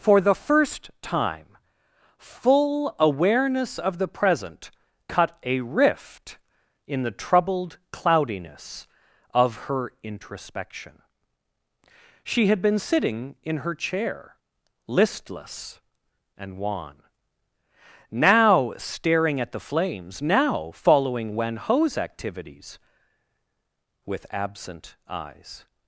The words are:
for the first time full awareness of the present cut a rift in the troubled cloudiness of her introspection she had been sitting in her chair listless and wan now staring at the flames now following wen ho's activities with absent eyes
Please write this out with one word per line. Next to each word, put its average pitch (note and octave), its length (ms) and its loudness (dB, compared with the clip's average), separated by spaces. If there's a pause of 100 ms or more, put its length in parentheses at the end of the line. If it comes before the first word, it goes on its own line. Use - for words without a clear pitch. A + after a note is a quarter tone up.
for G3+ 180 8
the G3 140 4
first - 560 2 (140)
time F#2 560 -2 (580)
full C#4+ 800 0
awareness A3 800 2
of F3 220 -4
the F#3+ 80 0
present G#2+ 640 -2 (360)
cut - 360 0
a B2+ 160 -2
rift - 800 -2 (480)
in C3+ 160 -2
the A#2 140 -4
troubled F3+ 600 0 (140)
cloudiness A2 960 -2 (440)
of B2 360 2
her C3 340 -4
introspection G2 1000 -12 (1200)
she A3+ 240 2
had F#3+ 160 2
been G#3 160 2
sitting C#3 680 -2
in D#3 240 -4
her E3+ 80 -4
chair - 640 -8 (500)
listless - 920 -4 (560)
and F#2+ 220 -10
wan F2+ 440 -6 (1040)
now E3+ 680 4
staring D#3+ 640 -2
at A#2+ 100 -4
the - 160 -10
flames C#3+ 560 -4
now D#3+ 480 0
following B2 640 2
wen A2+ 220 -2
ho's C#4+ 420 0
activities F2 800 -10 (1300)
with G2 240 -6
absent G2+ 640 -8 (140)
eyes - 560 -12 (240)